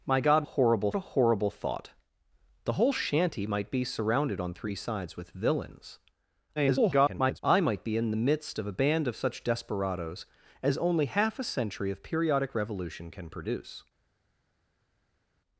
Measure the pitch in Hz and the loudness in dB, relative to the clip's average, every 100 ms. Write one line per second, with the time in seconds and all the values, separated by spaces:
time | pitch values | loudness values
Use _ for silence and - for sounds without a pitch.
0 | - 135 147 156 143 - 123 110 101 98 | 2 2 6 4 2 2 4 4 2 -2
1 | - 143 117 107 101 - 67 58 - _ | -2 2 4 4 0 -2 -4 -4 -8 _
2 | _ _ _ _ _ _ - 117 254 247 | _ _ _ _ _ _ -4 2 2 2
3 | - 147 180 - 101 104 104 131 127 - | 0 0 0 -2 -2 -2 -2 -2 -2 -2
4 | 107 120 147 92 90 90 107 101 - 107 | 0 2 0 -2 -4 -4 -6 -6 -4 -4
5 | 90 - 87 95 113 151 80 - - - | -6 -8 -12 -2 0 0 -4 -14 -20 -20
6 | _ _ _ _ _ 151 139 131 214 139 | _ _ _ _ _ 0 2 4 4 4
7 | 139 90 131 - 127 180 151 104 113 110 | 4 2 -2 0 2 4 4 0 -2 0
8 | 117 110 123 151 - - 101 95 139 160 | 0 0 0 0 -2 -6 -6 0 0 2
9 | 135 110 127 - - 117 - 101 98 90 | -2 -2 -4 -2 -2 -2 -2 -2 0 -2
10 | 82 80 - _ - - 131 139 170 170 | -6 -8 -14 _ -20 -4 -2 0 0 2
11 | 139 196 220 - 247 - 107 - 98 95 | 0 0 -2 -2 -6 -2 -2 -2 -4 -4
12 | - 160 165 139 135 113 107 98 87 - | -4 -2 2 2 0 -2 -2 -4 -6 -8
13 | 104 - 82 87 85 110 - - _ _ | -12 -10 -10 -8 -4 -6 -6 -18 _ _
14 | _ _ _ _ _ _ _ _ _ _ | _ _ _ _ _ _ _ _ _ _
15 | _ _ _ _ _ | _ _ _ _ _